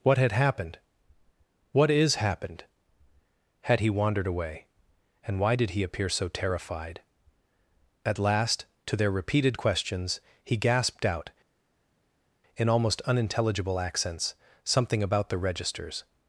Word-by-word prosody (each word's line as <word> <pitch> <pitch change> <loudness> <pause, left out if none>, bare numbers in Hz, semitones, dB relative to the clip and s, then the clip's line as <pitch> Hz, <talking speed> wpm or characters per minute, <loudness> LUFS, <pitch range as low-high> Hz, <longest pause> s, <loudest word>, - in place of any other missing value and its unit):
What 135 0 +6
had 130 -1 +5
happened} 125 -8 +1 0.9
what 150 +3 +6
is 150 -1 +5
happened 105 -3 -3 1.0
had 120 -1 +3
he 110 +2 +2
wandered 105 -1 0
away? 85 -3 -5 0.6
and 95 - -4
why 105 +4 +4
did 120 -5 0
he 100 +3 -1
appear 95 +1 -3
so 95 +2 0
terrified? 85 -3 -5 1.0
At - - 0
last, 105 +3 +2 0.2
to - - -1
their 105 -1 +2
repeated 130 +6 +1
questions, 90 -2 -1 0.2
he 120 - 0
gasped 120 +2 +2
out, - - -2 1.3
in 115 - +1
almost 115 -2 +3
unintelligible 110 -6 0
accents, 85 -2 -2 0.3
something 115 -4 +2
about 100 +1 0
the 95 - -1
registers. 90 -2 -4
105 Hz, 125 wpm, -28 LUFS, 95-120 Hz, 1.3 s, What